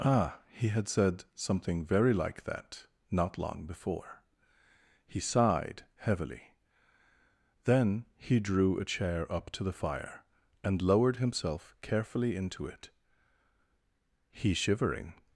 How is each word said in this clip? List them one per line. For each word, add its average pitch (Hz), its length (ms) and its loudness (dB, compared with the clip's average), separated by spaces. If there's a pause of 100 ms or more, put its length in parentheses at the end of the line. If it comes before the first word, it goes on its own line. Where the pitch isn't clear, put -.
Ah, 127 360 2 (100)
he 113 200 -2
had 104 180 0
said 95 380 2 (100)
something 87 500 -2
very 107 280 4
like 85 300 -2
that - 440 -10 (240)
not 90 260 0
long 82 300 -6
before. - 560 -8 (800)
He - 140 -8
sighed - 640 0 (120)
heavily. 82 580 -4 (1080)
Then 120 400 2 (120)
he 123 220 2
drew 95 400 2
a 98 60 -4
chair 85 460 -4
up 87 200 -6
to - 120 -8
the 95 100 -2
fire - 520 -8 (380)
and 95 180 0
lowered 110 360 4
himself 117 640 -4
carefully 110 540 -2
into 90 300 -6
it. - 240 -14 (1400)
He 95 240 2
shivering. 101 680 -2 (140)